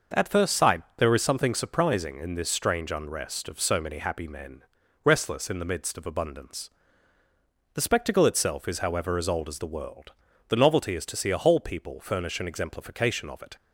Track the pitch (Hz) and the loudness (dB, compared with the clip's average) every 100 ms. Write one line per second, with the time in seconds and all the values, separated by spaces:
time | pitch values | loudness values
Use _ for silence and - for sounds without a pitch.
0 | _ - 190 202 196 - 139 87 - - | _ 0 2 2 4 6 4 4 -4 2
1 | 117 117 - 135 131 113 117 - 170 104 | 4 4 2 2 0 0 -2 0 2 0
2 | 78 67 82 85 85 - 107 85 80 78 | -2 -8 -6 -4 -2 0 0 -2 -4 -6
3 | 76 76 67 - - - - 92 80 76 | -6 -8 -8 -8 -10 -4 0 0 -2 -6
4 | - 80 78 69 69 65 _ _ _ _ | -6 -6 -8 -10 -14 -16 _ _ _ _
5 | 147 156 - 71 - 92 85 87 - - | 4 4 2 -6 -4 -4 -2 -2 -4 -8
6 | 87 80 78 69 67 - - _ _ _ | -6 -4 -4 -8 -14 -14 -14 _ _ _
7 | _ _ _ _ _ _ _ - - 233 | _ _ _ _ _ _ _ -6 2 2
8 | - 196 139 - - 73 - 85 90 85 | 4 4 4 4 -2 -2 -6 -2 -2 -2
9 | 85 87 85 85 78 76 80 78 65 - | 0 -2 0 -2 -4 -8 -6 -6 -8 -12
10 | - _ _ _ _ 113 143 156 - 87 | -20 _ _ _ _ 6 6 6 0 -6
11 | - - 101 92 160 170 - 85 - 67 | -6 -4 -2 2 4 4 0 -8 -10 -14
12 | - 95 85 - 90 82 85 - - - | -4 -4 -2 -6 -6 -6 -8 -8 -14 -2
13 | 120 - 76 65 - - _ | -2 -2 -10 -14 -16 -20 _